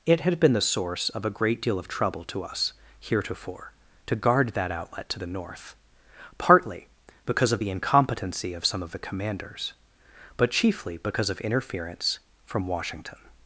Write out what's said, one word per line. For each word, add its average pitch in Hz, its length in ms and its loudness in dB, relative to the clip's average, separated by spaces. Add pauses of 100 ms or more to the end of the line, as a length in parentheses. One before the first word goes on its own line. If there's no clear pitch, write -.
It 165 160 4
had 170 180 2
been 151 140 8
the 107 80 4
source - 480 -2
of 101 160 -6
a 110 40 2
great 110 320 2
deal 107 160 0
of 90 100 -6
trouble 85 380 -2
to 95 180 -6
us - 300 -4 (260)
heretofore - 720 -4 (340)
to 123 80 2
guard 120 340 4
that 92 220 -4
outlet 85 380 -8
to - 100 -6
the 95 80 -6
north, - 480 -10 (640)
partly 113 500 4 (380)
because 117 260 4
of 110 100 2
the 101 120 0
incompetency 95 840 2
of 87 120 -8
some 92 180 -2
of 82 80 -8
the 90 80 -8
commanders, 95 760 -6 (640)
but 123 140 4
chiefly 98 480 2
because 107 300 -2
of - 120 -4
interference 98 800 -4 (260)
from 95 220 -2
Washington. 85 500 -6 (280)